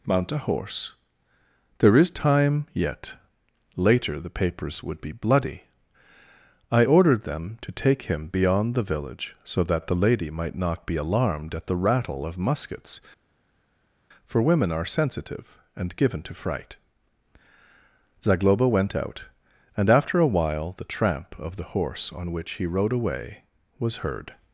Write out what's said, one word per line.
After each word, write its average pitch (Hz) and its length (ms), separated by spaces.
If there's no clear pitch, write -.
"Mount 92 260
a 151 80
horse. - 560
There 107 180
is 151 140
time 143 640
yet; - 440
later 92 440
the 85 100
papers - 520
would 80 200
be 78 100
bloody. 113 520
I 120 140
ordered 147 380
them 82 400
to - 100
take 135 300
him 80 260
beyond 95 460
the 110 140
village, 73 540
so - 220
that 82 240
the 90 80
lady 95 340
might 80 240
not 85 320
be 82 100
alarmed 80 580
at 80 120
the 92 100
rattle 92 480
of 85 140
muskets, - 640
for 113 180
women 139 280
are 82 140
sensitive - 760
and 87 220
given 123 260
to - 120
fright." - 420
Zagloba 98 460
went 101 260
out, - 340
and 101 120
after 139 320
a 160 60
while 82 460
the - 180
tramp 82 480
of 90 180
the 90 140
horse - 420
on 87 180
which 82 220
he 92 140
rode 98 260
away 104 500
was 117 160
heard. - 380